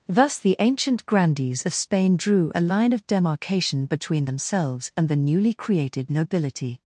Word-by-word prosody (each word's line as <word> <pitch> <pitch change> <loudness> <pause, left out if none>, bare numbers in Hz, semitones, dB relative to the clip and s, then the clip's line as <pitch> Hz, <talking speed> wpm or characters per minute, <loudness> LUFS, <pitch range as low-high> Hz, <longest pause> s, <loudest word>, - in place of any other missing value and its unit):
Thus 260 +9 +3
the 190 -2 +2
ancient 250 +1 +1
grandees 145 -9 +1
of 180 - -2
Spain 190 -2 +2
drew 180 -2 +1
a 170 - 0
line 205 +8 +2
of 225 -5 -2
demarcation 170 -5 0
between 150 -1 -2
themselves 135 -1 -3
and 165 -3 +1
the 150 - 0
newly 165 +11 +2
created 140 - -3
nobility. 145 -6 -3
170 Hz, 155 wpm, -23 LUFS, 145-200 Hz, -, Thus